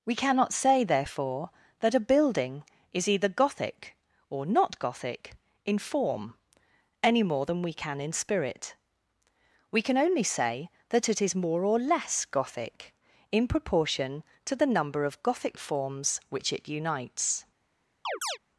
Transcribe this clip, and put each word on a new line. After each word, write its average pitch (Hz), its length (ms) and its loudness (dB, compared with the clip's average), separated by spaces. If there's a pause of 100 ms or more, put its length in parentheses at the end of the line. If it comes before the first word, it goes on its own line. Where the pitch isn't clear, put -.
We 226 120 0
cannot 254 360 2
say, 262 320 4
therefore, 139 680 -2 (300)
that 226 120 4
a 262 60 4
building 202 640 2 (280)
is 180 160 -2
either 202 220 2
Gothic - 680 -2 (360)
or 139 160 -4
not 311 320 2
Gothic - 560 -8 (280)
in 208 140 0
form, 127 560 -2 (720)
any 233 180 6
more 151 240 0
than 175 160 -2
we 170 120 -4
can 143 280 -6
in 151 100 -4
spirit. - 640 -4 (920)
We 220 140 0
can 254 160 2
only 320 240 2
say 127 460 -2 (200)
that 233 180 2
it 214 140 0
is 196 140 0
more 175 280 0
or 214 160 2
less 277 460 0
Gothic, - 680 -6 (380)
in 226 160 2
proportion 151 760 -2 (220)
to 277 100 -4
the 302 100 2
number 147 400 0
of 143 160 -6
Gothic - 380 -4
forms 139 600 -4 (100)
which - 220 -4
it - 160 -6
unites. 151 760 -4 (1120)